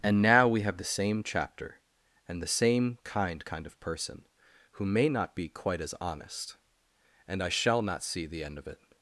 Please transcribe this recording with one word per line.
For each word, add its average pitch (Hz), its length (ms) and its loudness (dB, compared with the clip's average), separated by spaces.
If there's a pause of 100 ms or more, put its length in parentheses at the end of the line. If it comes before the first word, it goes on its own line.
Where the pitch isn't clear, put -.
And 104 180 4
now 120 260 8
we 113 140 4
have 101 160 0
the 95 60 -12
same 104 380 0
chapter, - 580 -6 (480)
and 87 140 -6
the - 60 -6
same 120 560 2
kind 90 420 -2
kind 80 220 -8
of - 160 -18
person, - 420 -8 (480)
who 104 140 -6
may 113 240 4
not 117 260 -2
be 82 140 -6
quite 90 320 -4
as 78 180 -8
honest; - 560 -8 (720)
and 92 160 -4
I 87 60 -2
shall 117 320 2
not 95 200 -4
see 82 240 -6
the 80 160 -8
end 73 160 -8
of 73 120 -12
it. - 100 -14 (240)